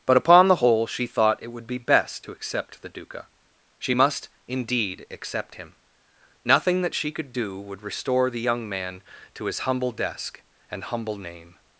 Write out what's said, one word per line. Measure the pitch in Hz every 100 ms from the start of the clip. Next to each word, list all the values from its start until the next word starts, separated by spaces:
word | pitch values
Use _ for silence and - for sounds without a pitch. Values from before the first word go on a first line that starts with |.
But | - 127
upon | - 175 190
the | 180
whole | 123 113 113
she | - 123
thought | - 110 110
it | 117
would | 120 117
be | 123
best | 120 131 - -
to | -
accept | - - 110 - -
the | 90
Duca. | 85 82 82 - _ _ _ _ _
She | -
must, | 127 139 - - _ -
indeed, | 127 120 123 101 90 -
accept | 92 - 113 -
him. | - 82 _ _ _ _ _ _ _
Nothing | 120 143 185 180
that | 180
she | - 151
could | 151 139
do | 123 104 95
would | 101 98
restore | 104 - - 127 127
the | 120
young | 120 120 110
man | 98 92 92 - - -
to | - 104
his | -
humble | - 127 127
desk | 117 92 - - - _ _ _
and | 95
humble | - 117 107 104
name. | 90 85 85 87 _